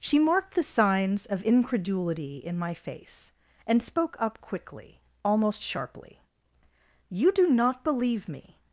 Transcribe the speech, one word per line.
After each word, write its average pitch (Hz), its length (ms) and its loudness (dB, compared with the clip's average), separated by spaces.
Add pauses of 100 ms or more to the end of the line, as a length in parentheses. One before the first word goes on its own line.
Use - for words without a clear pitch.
She - 140 2
marked 330 380 2
the 349 80 2
signs 196 640 0
of 190 160 -4
incredulity 180 960 0
in 175 200 -8
my 175 160 -4
face - 600 -14 (340)
and 233 160 2
spoke - 380 -4
up 220 180 -4
quickly, - 640 -12 (240)
almost 208 360 2
sharply: - 640 -10 (880)
"You 233 240 2
do 359 160 4
not 247 340 2
believe 247 460 0
me. - 260 -12 (180)